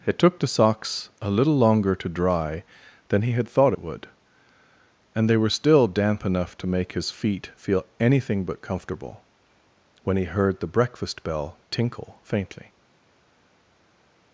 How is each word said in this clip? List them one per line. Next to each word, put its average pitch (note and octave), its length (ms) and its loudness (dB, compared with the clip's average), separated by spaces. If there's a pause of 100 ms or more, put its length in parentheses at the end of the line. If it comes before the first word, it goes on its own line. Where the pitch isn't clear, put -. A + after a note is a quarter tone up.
It - 120 -2
took F3+ 220 4
the C#3+ 80 -2
socks - 640 0 (100)
a G#2 80 -4
little C3 260 2
longer A2 400 4
to - 140 -8
dry E2+ 540 -2 (460)
than G2+ 120 2
he A#2+ 120 -2
had A#2 140 -2
thought C3+ 260 2
it F#2+ 100 -2
would, D#2+ 300 -12 (1040)
and A2+ 160 0
they A2+ 80 4
were A2 120 2
still C#3+ 380 4
damp G#2 380 0
enough F2+ 320 -2
to - 80 -10
make F#2 260 -2
his - 180 -6
feet - 460 -4
feel F#2+ 300 -2 (120)
anything A#2 460 0
but - 160 -8
comfortable - 640 -10 (800)
when F#2+ 140 0
he F#2 80 -2
heard F#2+ 340 0
the F2 80 -4
breakfast - 560 -4
bell D#2 340 -8 (120)
tinkle - 540 -6
faintly. - 500 -8 (1600)